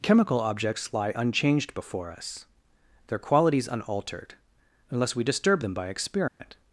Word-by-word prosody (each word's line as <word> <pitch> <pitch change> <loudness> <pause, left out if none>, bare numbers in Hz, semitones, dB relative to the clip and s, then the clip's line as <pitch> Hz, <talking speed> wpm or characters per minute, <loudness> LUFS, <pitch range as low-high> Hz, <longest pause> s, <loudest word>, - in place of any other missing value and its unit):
Chemical 210 - +6
objects 110 0 -2
lie 105 -1 0
unchanged 145 +5 +2
before 85 -2 -7
us, 80 - -10 0.6
their - - -3
qualities 145 -4 +4
unaltered, 110 -5 -6 0.6
unless 125 0 0
we 120 - 0
disturb 195 +8 +3
them 105 -8 -4
by 90 0 -5
experiment. 95 - -4
120 Hz, 135 wpm, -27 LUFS, 105-145 Hz, 0.6 s, Chemical